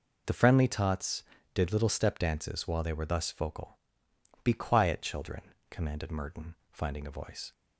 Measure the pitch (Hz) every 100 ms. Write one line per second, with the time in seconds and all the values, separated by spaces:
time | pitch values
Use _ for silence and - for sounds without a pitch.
0 | _ _ - - 120 131 131 - 98 95
1 | - - _ - _ - 87 104 110 -
2 | 107 - 85 78 - - - 82 80 78
3 | 78 87 - - 78 - - _ _ _
4 | _ _ _ _ - 113 - 117 92 -
5 | - 76 - - - _ _ - 78 73
6 | 80 76 71 73 80 - _ - 76 71
7 | 71 69 - - - _ _